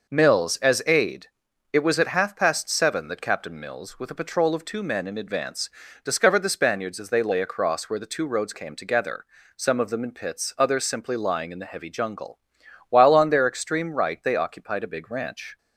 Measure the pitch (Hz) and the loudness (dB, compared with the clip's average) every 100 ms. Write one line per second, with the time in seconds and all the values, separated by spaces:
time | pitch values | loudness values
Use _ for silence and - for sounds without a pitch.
0 | _ 143 156 104 85 - 135 123 - 160 | _ 4 6 6 2 2 2 2 2 2
1 | 98 65 - _ _ _ _ 147 156 151 | 2 -6 -18 _ _ _ _ 0 2 2
2 | 156 175 202 - 180 151 - - 160 92 | 0 0 -2 0 0 0 -4 0 0 0
3 | 78 87 - 101 87 80 73 65 95 - | -6 -8 -2 -2 -2 -12 -12 -12 -14 -12
4 | 127 151 160 180 160 160 - 214 190 104 | -12 -10 -4 0 0 0 -6 -8 -4 -4
5 | 92 104 98 95 65 - - - - - | -4 -8 -6 -6 -6 -8 -12 -12 -20 -12
6 | - - 185 196 190 - 131 101 92 87 | -6 2 4 4 0 0 0 0 -4 -8
7 | 101 117 110 92 95 - 90 82 - 107 | 0 0 2 0 -2 -2 -2 -2 -6 -8
8 | 113 - 156 113 104 - 80 76 98 120 | -6 -6 -2 -2 -4 -8 -12 -12 0 0
9 | 92 53 - _ _ - - 123 107 113 | 0 -10 -14 _ _ -4 0 0 0 -2
10 | 123 120 95 - - - 131 135 - 117 | -6 -8 -8 -6 -10 0 2 2 -2 -6
11 | 117 123 104 85 82 90 95 90 82 82 | -4 -2 0 -2 -4 -10 -12 -12 -10 -6
12 | 113 101 - - _ _ - - _ 120 | -6 -6 -12 -14 _ _ -20 -20 _ 8
13 | 131 156 156 147 127 - - 160 165 143 | 10 8 6 4 2 -2 -4 -4 -2 -2
14 | 85 80 127 104 82 - - 101 95 82 | -2 -2 -2 0 -2 -6 -8 -6 -6 -10
15 | 82 123 78 - - - _ | -8 -8 -8 -10 -16 -20 _